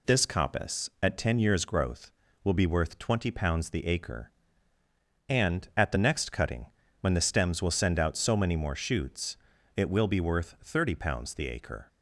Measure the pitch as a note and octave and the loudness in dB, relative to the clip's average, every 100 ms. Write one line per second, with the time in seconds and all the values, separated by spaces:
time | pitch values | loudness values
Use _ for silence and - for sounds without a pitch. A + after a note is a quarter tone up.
0 | - B2+ - F2+ C#2+ - - - - _ | 4 2 2 0 0 -2 -8 -8 -10 _
1 | A2+ - A2+ A#2+ G#2+ F#2 - E2+ B1+ - | -2 0 0 2 4 2 2 0 -2 -6
2 | - _ _ _ G2 F#2 F2+ E2+ E2+ - | -18 _ _ _ 0 2 4 2 0 -4
3 | - A#2 A#2+ - F2+ E2 D#2+ - E2 F2 | -2 0 0 -2 0 0 -2 -4 -2 -2
4 | - A1+ A1+ _ _ _ _ _ _ _ | -4 -12 -12 _ _ _ _ _ _ _
5 | _ _ - C3 F#2 F2 - - G#2 G2 | _ _ -2 2 2 0 -2 2 2 4
6 | A#2 D#3+ - - D2 A#1+ A1+ _ _ _ | 2 0 -6 -2 -2 -2 -12 _ _ _
7 | G2 F2 - - F2+ E2 F2+ - F#2+ E2+ | 2 2 2 2 2 0 -2 0 2 2
8 | D#2 - - G#2+ F#2 E2 D2+ C#2 - A#2+ | 0 0 0 2 2 0 -2 -6 -2 -2
9 | C2+ - - - _ _ _ - G2 F#2+ | -2 -8 -12 -12 _ _ _ -2 0 2
10 | G#2+ G2 E2+ E2+ E2+ - - D#3 D3+ D#2 | 2 2 2 0 -2 -12 -6 -2 -2 -2
11 | D#2+ B1 B1 - C#2 A#1 - G#1+ - _ | -4 -4 -8 -8 -8 -8 -10 -14 -14 _